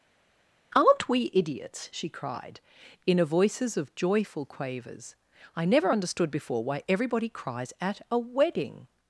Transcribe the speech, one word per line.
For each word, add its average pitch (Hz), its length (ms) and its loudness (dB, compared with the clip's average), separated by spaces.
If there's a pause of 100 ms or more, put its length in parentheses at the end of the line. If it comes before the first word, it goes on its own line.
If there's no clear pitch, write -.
(760)
"Aren't - 320 6
we 247 260 0
idiots!" - 580 -2
she - 180 -8
cried - 520 -10 (460)
in 180 120 4
a 175 60 6
voices 190 520 2
of 156 180 -4
joyful 185 520 -2
quavers. 127 720 -10 (400)
"I 165 80 -2
never 285 280 4
understood 180 420 0
before 131 320 -4
why 139 240 -4
everybody 226 420 0
cries 123 500 -8
at 190 300 -4
a 240 80 0
wedding. 240 720 -2 (220)